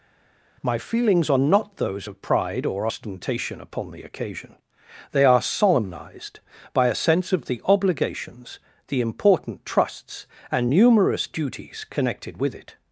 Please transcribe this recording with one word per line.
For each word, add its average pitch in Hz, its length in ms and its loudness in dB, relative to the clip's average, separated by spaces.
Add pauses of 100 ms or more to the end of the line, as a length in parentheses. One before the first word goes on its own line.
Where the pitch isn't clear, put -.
(600)
My 120 160 0
feelings 214 520 2
are 135 100 4
not 165 380 2
those 101 320 -4
of 98 140 -14
pride 101 440 -2
or 104 220 -2
ostentation 107 760 -6
upon 87 300 -8
the 85 120 -14
occasion. - 520 -10 (560)
"They 139 140 4
are 127 180 6
solemnized 101 960 -2 (340)
by 127 140 2
a 120 80 0
sense 175 380 0
of 165 140 -2
the 120 180 -4
obligations, 151 960 -2 (260)
the 131 140 -2
important 117 640 0
trusts, - 640 -4 (240)
and 123 180 0
numerous 190 580 4
duties - 580 -8
connected 120 520 -4
with 123 160 -2
it. - 220 -18 (160)